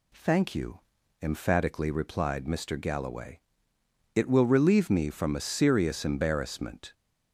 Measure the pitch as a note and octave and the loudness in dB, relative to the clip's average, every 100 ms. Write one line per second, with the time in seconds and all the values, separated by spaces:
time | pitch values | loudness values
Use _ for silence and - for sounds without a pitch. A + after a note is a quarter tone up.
0 | _ _ - E3+ F#3 - A#1+ - _ _ | _ _ 0 2 2 -4 -8 -12 _ _
1 | _ _ D#2+ D#2 - F2 D#2+ - D2+ D2+ | _ _ -4 -2 2 2 2 -2 -4 -2
2 | D2+ - D2+ C#2 C2+ E2 - C#2+ D#2+ D2 | -4 -4 -2 -4 -4 -6 -6 -6 -4 -6
3 | C2+ A#1+ A#1+ - _ _ _ _ _ _ | -6 -10 -16 -20 _ _ _ _ _ _
4 | _ - A#2+ B2+ B2 C3+ D#3 G#3+ F3 F#2 | _ -4 2 4 6 6 6 4 4 0
5 | D2+ - D#2+ D2 - - C#3+ B2 E2 - | 0 -4 -2 -2 -4 0 2 2 0 -2
6 | D#2 C#2+ D#2+ D2+ C2 - A1+ G#1 - _ | -4 -2 -2 -2 -6 -10 -12 -12 -20 _
7 | _ _ _ | _ _ _